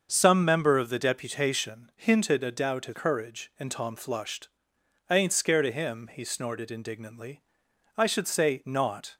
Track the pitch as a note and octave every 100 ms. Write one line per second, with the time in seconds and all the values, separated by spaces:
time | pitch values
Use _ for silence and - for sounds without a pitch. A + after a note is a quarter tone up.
0 | _ - F#3 F#3 E3+ E3 D3 C3+ A#2+ B2
1 | C3+ B2+ B2+ - C#3 C3 - A2 - _
2 | - A3 G#3 C#3 B2+ A#2+ C3+ C3 - A2+
3 | E3+ C3 A2+ A2+ - _ C3+ - A#2 A2+
4 | - A2+ G#2+ - - _ _ _ _ _
5 | _ F#3 F#3 - - D#3+ C3+ B2+ D#3+ A2+
6 | A#2 - A2+ - A#2+ A2+ A2+ A2+ A2+ A2
7 | A2 A2+ A#2 C#3+ _ _ _ _ _ -
8 | A3 - F3+ - D#3 C3 - C3+ B2 G2+
9 | -